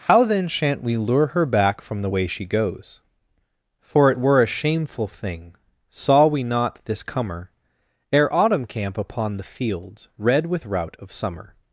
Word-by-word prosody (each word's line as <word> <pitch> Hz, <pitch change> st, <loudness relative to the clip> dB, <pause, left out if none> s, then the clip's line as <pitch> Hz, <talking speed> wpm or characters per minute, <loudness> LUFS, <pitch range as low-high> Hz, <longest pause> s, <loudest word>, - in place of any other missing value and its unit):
How 245 Hz, -, +7 dB
then 200 Hz, -5 st, 0 dB
shan't 150 Hz, -5 st, -1 dB
we 115 Hz, -1 st, -1 dB
lure 125 Hz, +7 st, +2 dB
her 170 Hz, +3 st, +1 dB
back 100 Hz, -6 st, +2 dB
From 105 Hz, -2 st, -7 dB
the 100 Hz, -, -2 dB
way 95 Hz, -1 st, 0 dB
she 100 Hz, +3 st, -6 dB
goes? 110 Hz, +4 st, -3 dB, 0.8 s
For 140 Hz, -2 st, +5 dB
it 125 Hz, -, -3 dB
were 135 Hz, +1 st, +5 dB
a 115 Hz, -, +4 dB
shameful 150 Hz, -7 st, -2 dB
thing, 85 Hz, -4 st, -10 dB, 0.4 s
Saw 140 Hz, +2 st, +5 dB
we 150 Hz, -4 st, -1 dB
not 120 Hz, 0 st, -2 dB
this 110 Hz, -1 st, -4 dB
comer 95 Hz, -9 st, -6 dB, 0.6 s
Ere 145 Hz, 0 st, +4 dB
Autumn 210 Hz, -, +3 dB
camp 100 Hz, -4 st, -6 dB
upon 105 Hz, 0 st, -4 dB
the 95 Hz, -, -9 dB
fields 100 Hz, -2 st, -7 dB
Red 125 Hz, +9 st, +2 dB
with 175 Hz, -5 st, -3 dB
rout 90 Hz, -5 st, -4 dB
of -, -, -17 dB
Summer. -, -, -7 dB
120 Hz, 175 wpm, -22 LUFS, 100-145 Hz, 0.8 s, How